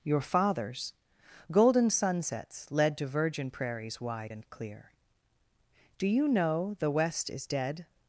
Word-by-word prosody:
Your 150 Hz, -1 st, +1 dB
fathers, 180 Hz, -5 st, 0 dB, 0.6 s
golden 235 Hz, +4 st, +7 dB
sunsets 175 Hz, -, -1 dB
led 150 Hz, +1 st, +3 dB
To 145 Hz, -, -3 dB
virgin 145 Hz, -1 st, -2 dB
prairies 115 Hz, -4 st, -6 dB
wide 115 Hz, -2 st, -7 dB
and 110 Hz, 0 st, -14 dB
clear 110 Hz, -1 st, -13 dB, 1.1 s
Do 190 Hz, -, -1 dB
you 255 Hz, +9 st, +3 dB
know 185 Hz, -, +1 dB
the 150 Hz, -2 st, 0 dB
West 160 Hz, +2 st, 0 dB
is 135 Hz, -, -9 dB
dead? 140 Hz, +4 st, -4 dB
150 Hz, 135 wpm, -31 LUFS, 130-180 Hz, 1.1 s, golden